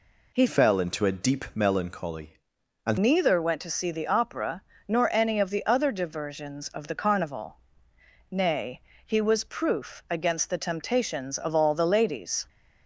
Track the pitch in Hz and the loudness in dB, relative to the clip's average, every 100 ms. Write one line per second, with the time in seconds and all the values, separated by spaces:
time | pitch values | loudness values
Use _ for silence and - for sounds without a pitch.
0 | _ _ _ - 254 - 120 95 90 - | _ _ _ 2 4 6 6 6 2 2
1 | 101 95 127 135 - 110 104 95 87 - | 0 2 0 0 -4 2 2 2 -2 -6
2 | 87 80 78 _ _ _ _ _ - 110 | -8 -8 -12 _ _ _ _ _ -2 2
3 | 214 330 294 180 165 156 170 - 175 160 | 2 4 2 2 0 -4 -6 -6 -4 -4
4 | 151 208 233 131 110 175 _ - - 226 | -2 0 -2 -4 -6 -6 _ -20 -2 0
5 | 247 220 226 214 190 202 - 254 285 190 | 2 0 0 0 0 -2 0 2 0 -2
6 | 170 156 147 143 147 143 147 156 147 156 | -4 -4 -8 -8 -10 -10 -10 -10 -8 -2
7 | 208 202 160 127 80 - _ _ _ _ | 0 0 0 -4 -10 -14 _ _ _ _
8 | _ _ _ 190 185 147 110 - _ - | _ _ _ 0 0 0 -4 -10 _ -20
9 | - 220 214 220 - - 320 165 - - | -2 0 2 0 -2 -4 0 -2 -4 -18
10 | _ 170 175 165 - 175 - 165 - 254 | _ -2 0 0 -2 -2 -2 -4 0 0
11 | 226 147 131 139 165 160 156 151 170 208 | 0 -4 -6 -4 0 2 4 4 2 4
12 | 220 127 87 - - _ _ _ | 2 -2 -6 -8 -8 _ _ _